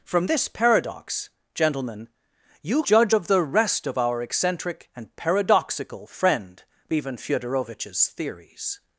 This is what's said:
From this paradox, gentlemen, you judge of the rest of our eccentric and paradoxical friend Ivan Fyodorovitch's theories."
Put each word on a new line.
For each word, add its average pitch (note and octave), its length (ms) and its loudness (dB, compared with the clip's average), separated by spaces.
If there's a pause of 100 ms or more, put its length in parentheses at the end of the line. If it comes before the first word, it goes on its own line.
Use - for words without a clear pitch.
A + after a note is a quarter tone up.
From F3 240 0
this D#4 200 0
paradox, - 800 0 (240)
gentlemen, C3 560 -2 (520)
you B3+ 220 0
judge G#3+ 320 4
of G3 160 2
the F#3+ 140 4
rest F3+ 440 0
of C3 100 -2
our A#2+ 260 0
eccentric F3 720 -4
and A#2 220 -12
paradoxical D#3+ 920 0
friend A2 560 0 (280)
Ivan C3+ 260 -2
Fyodorovitch's A#2+ 920 -2
theories." - 720 -10 (200)